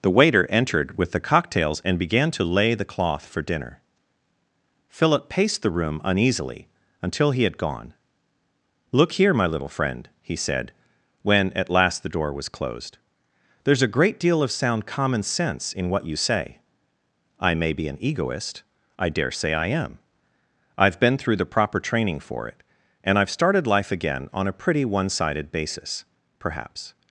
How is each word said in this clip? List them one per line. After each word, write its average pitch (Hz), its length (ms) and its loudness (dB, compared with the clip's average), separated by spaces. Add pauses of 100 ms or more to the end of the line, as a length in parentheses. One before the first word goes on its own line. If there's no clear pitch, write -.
The 98 80 2
waiter 113 400 4
entered 95 480 0
with 90 140 0
the - 80 -2
cocktails 85 680 0
and 90 140 0
began 117 320 0
to 110 120 -4
lay 98 300 2
the 101 120 -4
cloth 82 400 -4
for - 160 -6
dinner. 71 400 -6 (1080)
Philip 156 400 2
paced 208 320 -2
the 110 80 2
room 80 340 -2
uneasily 92 680 0 (340)
until 143 280 0
he 127 120 0
had 92 140 0
gone. 62 360 -6 (1000)
"Look 139 220 4
here, 190 200 4
my 107 120 4
little 76 240 -2
friend," 64 400 -4 (120)
he - 140 -6
said, 65 360 -4 (500)
when 101 320 4
at 92 160 -2
last 90 320 2
the 78 140 -8
door 76 180 -2
was 71 160 -8
closed, 60 480 -8 (680)
"there's 135 200 4
a 120 140 2
great 180 220 4
deal 170 220 2
of 131 100 0
sound 117 360 -2
common 131 340 0
sense 104 500 -4
in 90 180 -2
what 95 160 -2
you 78 100 -4
say. - 460 -2 (800)
I 90 140 2
may 82 180 0
be 78 160 -4
an 67 120 -8
egoist 80 640 -6 (340)
I 90 120 0
dare 76 220 0
say - 220 -2
I 80 140 0
am. 135 300 -4 (800)
I've - 220 4
been 123 180 4
through 117 200 0
the - 80 0
proper - 340 0
training 104 400 -2
for 57 280 -8
it, - 140 -16 (420)
and 98 140 2
I've 98 140 2
started 185 340 2
life 101 260 2
again 76 400 -2
on 98 160 -2
a 95 60 -2
pretty 151 320 0
one 98 240 0
sided 76 420 -4
basis, - 540 -8 (320)
perhaps. - 560 -8 (180)